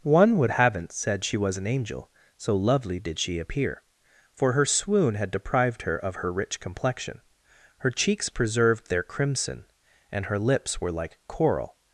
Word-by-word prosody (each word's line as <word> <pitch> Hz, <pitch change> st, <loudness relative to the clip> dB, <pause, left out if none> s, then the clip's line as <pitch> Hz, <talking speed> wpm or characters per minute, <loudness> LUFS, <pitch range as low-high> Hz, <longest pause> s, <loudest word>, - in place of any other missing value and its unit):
One 190 Hz, +9 st, +7 dB
would 115 Hz, -, +4 dB
haven't 105 Hz, -9 st, +3 dB
said 100 Hz, -2 st, -1 dB
she 110 Hz, -, -1 dB
was 100 Hz, -2 st, 0 dB
an 95 Hz, +2 st, -6 dB
angel, 125 Hz, -2 st, -4 dB, 0.3 s
so -, -, -1 dB
lovely 95 Hz, -3 st, +1 dB
did 80 Hz, -1 st, -6 dB
she 90 Hz, -2 st, -1 dB
appear 85 Hz, -, -3 dB, 0.5 s
for 130 Hz, -2 st, +2 dB
her 145 Hz, +1 st, +5 dB
swoon 185 Hz, -, +3 dB
had 100 Hz, -2 st, -3 dB
deprived 120 Hz, +4 st, 0 dB
her -, -, -2 dB
of 95 Hz, -1 st, -6 dB
her 90 Hz, 0 st, -3 dB
rich 100 Hz, +3 st, -4 dB
complexion: 125 Hz, +8 st, -4 dB, 0.6 s
her 130 Hz, -, +1 dB
cheeks 205 Hz, +11 st, +1 dB
preserved 115 Hz, -1 st, +2 dB
their 90 Hz, 0 st, 0 dB
crimson, 135 Hz, -, -2 dB, 0.4 s
and 100 Hz, 0 st, -4 dB
her 105 Hz, -1 st, -1 dB
lips 130 Hz, +5 st, +1 dB
were 90 Hz, -, -3 dB
like 80 Hz, -1 st, -7 dB
coral. -, -, 0 dB
110 Hz, 170 wpm, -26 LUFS, 95-130 Hz, 0.6 s, One